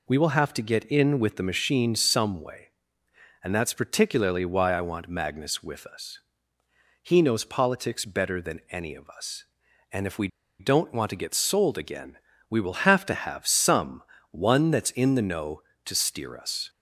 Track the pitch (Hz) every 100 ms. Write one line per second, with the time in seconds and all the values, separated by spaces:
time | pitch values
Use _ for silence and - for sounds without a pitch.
0 | - 135 165 143 147 - 110 110 - 147
1 | 143 143 107 - 95 87 - 135 120 110
2 | - 123 107 90 71 - - _ _ _
3 | _ _ - _ 90 104 120 - 123 -
4 | 214 131 98 90 90 95 92 87 87 85
5 | 82 87 76 76 73 - 80 71 - -
6 | - - _ _ _ _ _ _ _ _
7 | - 175 151 113 - - 127 127 123 113
8 | 107 95 92 90 85 82 _ 90 82 67
9 | 71 - - - - _ _ _ _ 98
10 | 98 - 98 _ _ _ 95 143 - 117
11 | 107 92 82 - - 196 185 104 76 71
12 | 69 - _ _ _ 113 90 92 196 196
13 | - - - 71 - - - 139 71 64
14 | _ - _ 78 98 131 160 139 - -
15 | 131 131 98 82 76 78 _ _ - -
16 | - 78 65 60 - - - _